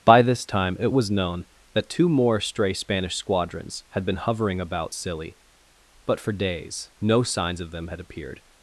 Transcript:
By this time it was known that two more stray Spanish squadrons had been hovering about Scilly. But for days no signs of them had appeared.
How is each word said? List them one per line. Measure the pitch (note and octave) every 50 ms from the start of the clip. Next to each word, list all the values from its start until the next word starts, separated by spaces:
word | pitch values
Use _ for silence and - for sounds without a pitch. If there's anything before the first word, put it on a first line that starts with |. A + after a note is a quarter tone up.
| _
By | A2+ A2+ B2
this | B2 B2 B2 - -
time | - - G2+ F#2 F#2 F#2 -
it | A2 A2+
was | B2+ C3+ A#2 G2
known | G#2 G2 F#2 F2 F2 F2 F2 _ _ _ _ _ _
that | A2 G2+ _
two | - - E3+ F3+
more | D#3+ C3 B2 A#2+ A2+ G2+
stray | - - - - G#2 F#2+ F#2
Spanish | - - - G#2 F#2+ F#2 F2+ -
squadrons | - - - G2 F2+ E2+ D#2+ - E2+ - - - - - _
had | - G2+ F#2
been | F#2+ F#2
hovering | E2+ - - A2+ A2 A2 G2+ F#2 F#2
about | F2+ E2 F2+ E2+ E2 -
Scilly. | - - - F#2 E2+ D#2 D#2+ E2 - _ _ _ _ _ _ _ _ _ _ _ _ - _
But | - A#2 -
for | - A2+
days | G#2+ F#2 G2+ F#2 F2 D#2+ - - - - - - _ _
no | G#2 G#2+ A2 A#2+
signs | B2 - - A2+ F2 E2+ F2+ E2+
of | F2 E2
them | E2+ E2 E2+ F2
had | F2 F2
appeared. | F2+ _ - F2 D2 C2 - - _ _ _ _